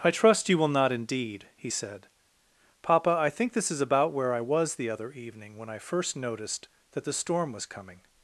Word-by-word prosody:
"I 170 - +7
trust 220 +4 +5
you 185 - +6
will 155 -1 +3
not 135 -3 +3
indeed," 115 -4 -5
he - - -10
said. - - -5 0.7
"Papa, 165 +1 +4
I 160 -3 +3
think 235 +10 -2
this 225 -5 0
is 155 -4 -3
about 140 +3 +3
where 130 -2 0
I 120 - -1
was 155 +6 0
the 120 -5 -4
other 110 +3 -7
evening 110 -5 -15
when 115 0 -13
I 110 -1 -9
first 175 - -3
noticed 115 -5 -6 0.2
that - - -7
the 145 - -4
storm 170 0 -1
was 100 -3 -8
coming." 95 -2 -16
135 Hz, 210 wpm, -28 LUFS, 115-170 Hz, 0.7 s, I